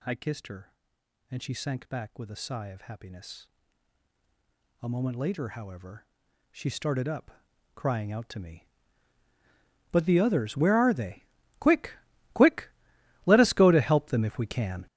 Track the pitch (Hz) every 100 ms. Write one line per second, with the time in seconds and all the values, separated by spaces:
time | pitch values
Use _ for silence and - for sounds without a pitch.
0 | - 120 151 147 - 95 - _ _ _
1 | _ _ _ 127 - 123 147 127 - 127
2 | 110 - 107 104 - 123 101 95 - 107
3 | 95 90 - - - _ _ _ _ _
4 | _ _ _ _ _ _ _ _ 120 120
5 | 127 120 151 190 117 117 101 92 92 107
6 | _ _ _ _ _ - 139 - 151 127
7 | 127 151 - - _ _ _ - 139 117
8 | 104 107 120 107 85 80 _ _ _ _
9 | _ _ _ _ _ _ _ _ _ 175
10 | 165 175 226 175 107 135 170 226 254 156
11 | 95 - _ _ _ _ 294 330 - -
12 | _ _ _ - 311 - - _ _ _
13 | _ _ - 220 247 - 190 165 123 151
14 | - 120 110 - 113 - 101 92 -